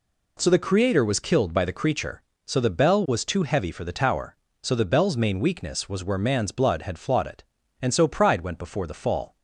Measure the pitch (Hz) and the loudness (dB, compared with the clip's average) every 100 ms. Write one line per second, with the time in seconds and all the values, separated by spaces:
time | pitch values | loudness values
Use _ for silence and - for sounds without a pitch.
0 | _ _ _ - 175 170 - 196 254 175 | _ _ _ -2 2 2 4 4 4 4
1 | 107 101 - 160 92 87 87 - 156 151 | 2 0 2 0 2 0 0 0 -2 -2
2 | 69 - _ _ - 139 117 85 151 202 | -6 -12 _ _ -4 0 0 2 2 4
3 | 160 113 - 196 156 147 90 - 85 - | 2 -2 0 -2 0 0 -2 -6 -8 0
4 | 131 82 64 _ _ _ - 120 95 127 | 0 0 -6 _ _ _ -2 0 2 2
5 | 196 123 110 92 139 - 80 - - 95 | 2 0 0 0 -2 -2 -8 -10 -8 -8
6 | 90 95 110 135 104 - 131 82 - 85 | -4 -2 0 0 -2 0 0 0 -6 -10
7 | - 123 73 - _ _ _ _ 127 123 | -2 -2 -2 -10 _ _ _ _ -4 2
8 | 160 - 208 104 87 82 87 104 90 - | 0 2 2 2 -4 -8 -8 -6 -6 -4
9 | 123 82 60 _ | -2 -2 -4 _